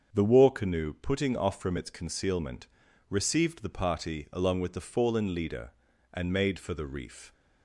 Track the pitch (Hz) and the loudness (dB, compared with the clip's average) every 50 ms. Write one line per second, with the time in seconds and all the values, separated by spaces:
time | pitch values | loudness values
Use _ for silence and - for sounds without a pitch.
0 | _ _ - 104 101 104 120 127 135 131 127 - 110 92 87 82 78 78 69 _ | _ _ 0 2 4 8 10 10 10 8 6 2 -2 -2 0 0 -2 -4 -6 _
1 | - - 139 - 151 135 120 - - 98 - - - 95 87 85 78 - - - | -4 -4 -2 0 0 -2 0 0 0 0 0 0 -4 -2 -2 -2 -6 -8 -12 -10
2 | 85 80 - - - 95 92 87 78 65 62 58 - _ _ _ _ _ _ _ | -10 -8 -6 -4 -2 -2 -2 -2 -2 -6 -8 -12 -16 _ _ _ _ _ _ _
3 | _ _ 95 101 - - - 151 165 160 160 - - 90 - - 95 87 82 76 | _ _ -4 -2 -2 0 2 2 2 0 -2 -6 -10 -10 -6 -2 -2 -2 -2 -2
4 | - 82 80 76 71 - - 92 90 92 90 92 90 87 - 95 - - - 120 | -4 -6 -6 -6 -8 -8 -4 0 0 0 2 0 -2 -4 -6 -10 -12 -4 0 2
5 | 120 120 113 113 107 98 87 85 82 76 65 60 58 - _ _ _ _ _ _ | 2 2 2 0 0 0 -2 -2 -4 -4 -6 -10 -10 -14 _ _ _ _ _ _
6 | _ _ - 90 90 90 92 98 98 98 95 - - - 87 82 78 67 67 69 | _ _ -8 -4 -2 0 2 2 2 2 0 -2 -8 -8 -6 -6 -6 -8 -8 -10
7 | 62 - - - - - _ _ _ _ _ _ | -10 -12 -16 -20 -20 -20 _ _ _ _ _ _